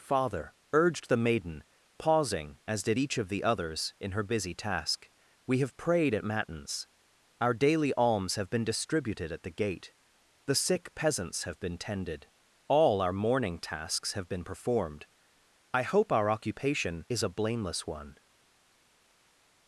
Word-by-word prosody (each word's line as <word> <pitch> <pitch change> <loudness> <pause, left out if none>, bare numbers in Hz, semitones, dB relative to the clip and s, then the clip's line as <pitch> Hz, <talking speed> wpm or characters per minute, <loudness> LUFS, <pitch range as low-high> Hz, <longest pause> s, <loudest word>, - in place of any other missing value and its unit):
'"Father," 130 -2 -1 0.2
urged 160 0 +4
the 115 - +4
maiden, 95 -11 0 0.4
pausing, 105 - +2
as 110 -2 -1
did 110 +5 +1
each 135 0 +1
of 115 -6 -1
the 100 -2 -3
others, 85 -8 0
in 100 - -6
her 110 +2 -1
busy 100 -5 -2
task, - - -2 0.4
"we 130 +1 +2
have 130 -4 -1
prayed 170 -4 +3
at - - 0
matins, 95 -9 -4 0.5
our 120 +1 +4
daily 145 +3 +4
alms 110 -7 +3
have 100 -4 -4
been 120 -1 +1
distributed 110 +1 -1
at - - -9
the - - -8
gate, - - -4 0.5
the 140 - +1
sick 180 +8 +2
peasants 140 - 0
have - - -8
been 85 -1 -6
tended, 95 -4 -6 0.4
all 145 -8 +6
our 90 -1 +2
morning 110 -3 +1
tasks - - -2
have 95 -4 -7
been 90 -4 -6
performed. 85 -4 -3 0.7
I 125 - +4
hope 200 - +3
our 105 0 +4
occupation 110 - -1
is 120 -3 0
a - - 0
blameless 110 -2 -2
one? 75 -2 -10
110 Hz, 150 wpm, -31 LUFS, 90-130 Hz, 0.7 s, all